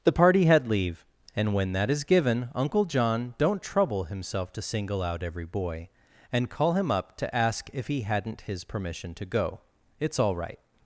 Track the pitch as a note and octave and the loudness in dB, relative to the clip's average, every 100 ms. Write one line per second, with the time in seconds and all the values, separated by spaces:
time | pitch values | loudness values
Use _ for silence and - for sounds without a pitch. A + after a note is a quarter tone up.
0 | - D#3 F3 F#3+ E3 D#3 B2 G#2 F2+ E2 | 2 6 6 8 6 6 4 0 0 -4
1 | _ _ - - G#2+ G2+ F#2+ F#2+ G#2 D3 | _ _ -8 -2 2 2 2 0 0 0
2 | C#3+ F3+ C3+ A#2 A#2+ - C#3+ G#3 G3 C#3 | 4 4 4 0 -2 -2 0 0 0 0
3 | A#2 A2+ B2 - D#3 G3+ - G3 F3 G2+ | 0 0 -4 0 0 0 -2 0 2 0
4 | E2 G2 F2+ G2 F#2 - - A2 G2+ G2+ | -4 -6 -4 -4 -6 -8 -6 -4 -2 -2
5 | F2 E2+ F2 E2+ E2 G#2 F2+ E2 E2+ _ | -2 -4 -6 -6 -6 -4 -4 -6 -12 _
6 | _ _ - B2 B2 - D#3+ F3 F3+ G2 | _ _ -4 -4 -4 0 0 2 0 0
7 | - - - A#2+ A2+ - - C#3 B2 C#3+ | -2 -8 -4 0 0 -2 -8 -10 -4 -4
8 | G#2 G#2 G#2+ - - F#2 - A2 F2 E2+ | -2 -2 -2 -10 -8 -8 -6 -6 -6 -8
9 | F2+ E2+ F#2 - F2 F2 _ _ _ _ | -10 -10 -4 -2 -2 -6 _ _ _ _
10 | D#3 - G#2+ F2 E2 - _ _ | -4 0 0 0 -6 -10 _ _